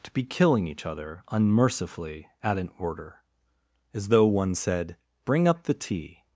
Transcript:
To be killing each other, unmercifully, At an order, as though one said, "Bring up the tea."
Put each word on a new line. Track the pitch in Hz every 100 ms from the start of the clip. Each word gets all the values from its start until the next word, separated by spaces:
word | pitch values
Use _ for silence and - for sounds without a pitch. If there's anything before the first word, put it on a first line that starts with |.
To | -
be | 135
killing | 127 - 180 120 85
each | 73
other, | 85 78 78 87 _
unmercifully, | 110 104 110 123 - - - 80 78 - _
At | 110 98
an | 90 -
order, | 85 76 78 - _ _ _ _ _ _ _
as | 110 98
though | 113
one | 110 101 95
said, | 90 - 90 85 85 _ _
"Bring | - 151 175
up | 165
the | -
tea." | 143 - 92 76 - _